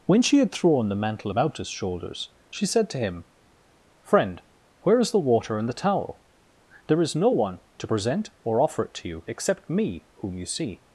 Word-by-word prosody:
When 190 +9 +7
she 285 +3 +6
had 255 -8 +3
thrown 145 - +3
the 100 - -2
mantle 110 0 -3
about - - 0
his - - -7
shoulders, 90 -3 -6 0.2
she 205 - -3
said 215 +2 +2
to - - -5
him: 90 -8 -4 0.8
"Friend, 90 -4 +2 0.4
where 220 +7 +5
is 235 -2 +3
the 215 - +4
water 115 - +2
and 110 +2 -2
the 125 - -3
towel; 190 +5 -2 0.6
there 155 +2 +4
is 160 - 0
no 200 +11 +5
one 95 - 0 0.2
to - - -8
present 120 - -1
or 115 -1 +2
offer - - +1
it - - -18
to - - -8
you 80 -1 -11
except 190 - -3
me 205 +5 -2
whom 95 -4 -8
you 90 - -9
see. - - -5
125 Hz, 205 wpm, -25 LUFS, -, 0.8 s, When